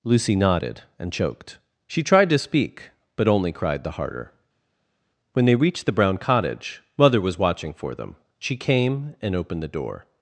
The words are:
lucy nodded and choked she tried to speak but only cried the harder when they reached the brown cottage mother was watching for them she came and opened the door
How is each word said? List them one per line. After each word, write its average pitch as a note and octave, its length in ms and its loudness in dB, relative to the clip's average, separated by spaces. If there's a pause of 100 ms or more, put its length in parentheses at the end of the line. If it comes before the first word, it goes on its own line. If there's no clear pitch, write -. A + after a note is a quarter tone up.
lucy A#2 320 2
nodded F2+ 460 0 (160)
and F2+ 160 -8
choked - 460 -6 (280)
she - 140 -4
tried F#3+ 280 4
to D3+ 100 2
speak - 500 -4 (280)
but G#2+ 100 2
only G2 240 2
cried D2 320 -4
the - 80 -6
harder B1 400 -8 (1000)
when B2 120 2
they A#2+ 120 6
reached E3 300 0
the C#3 40 0
brown F#2+ 260 0
cottage F#2+ 680 -4 (140)
mother C#3 220 6
was F2+ 180 -2
watching E2+ 360 -2
for C2+ 220 -8
them G#1 200 -12 (240)
she - 160 -6
came C3+ 680 0
and G2 140 -4
opened F2 260 -4
the D2+ 120 -8
door A#1 320 -8 (160)